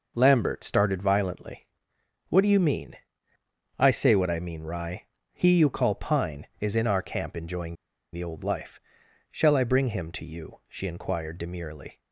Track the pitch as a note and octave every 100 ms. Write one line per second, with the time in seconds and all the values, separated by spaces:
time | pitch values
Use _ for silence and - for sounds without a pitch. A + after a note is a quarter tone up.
0 | _ A#2 C3 C3 E2 C2+ - A2 G2+ F#2+
1 | G2 G2+ F#2+ - - - _ _ _ _
2 | _ _ _ F#3+ G3+ G3+ E3+ F#2+ C#2+ -
3 | _ _ _ _ _ _ _ - C3 -
4 | C3 G2+ F2 E2+ F2+ E2 D#2 E2+ E2+ F#2
5 | _ _ _ _ F3+ F3+ D3 - A#2+ G2+
6 | - D3+ F2+ D2 - _ G#2+ G#2+ A2+ F#2+
7 | - G2+ E2 E2+ E2 F2+ E2+ E2+ _ _
8 | _ E2+ F2 D#2+ G2 F2 - - _ _
9 | _ _ _ - D#3 C#3+ A#2+ C3 C3 G2
10 | E2 - E2 E2 D#2+ - _ - F#2+ E2
11 | - E2+ D#2+ E2+ F2 F2+ E2 D2+ - _
12 | _